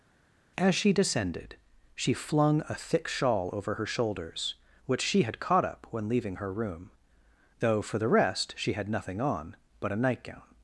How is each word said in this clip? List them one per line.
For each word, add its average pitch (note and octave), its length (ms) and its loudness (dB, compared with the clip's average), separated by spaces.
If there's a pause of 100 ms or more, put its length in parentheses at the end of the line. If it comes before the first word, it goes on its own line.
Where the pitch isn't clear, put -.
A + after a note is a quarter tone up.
(560)
As F3+ 180 4
she G3+ 180 4
descended A2 640 0 (400)
she - 160 2
flung D3+ 560 4
a B2+ 60 -4
thick - 320 -2
shawl G2+ 460 0
over G2+ 220 -4
her G#2+ 120 -2
shoulders, F#2+ 720 -4 (300)
which B2+ 140 0
she G3 220 2
had A2 160 -2
caught F3 260 2
up - 260 -8
when G#2+ 180 -4
leaving A2 280 0
her G2 160 -6
room, F#2+ 380 -6 (680)
though A2 240 2
for - 160 -4
the A2 100 0
rest D3 480 2
she - 160 -2
had G2+ 160 -4
nothing G2 320 -4
on G2 360 -4 (240)
but G2+ 120 -2
a G2+ 40 -2
nightgown. A2 480 -4 (180)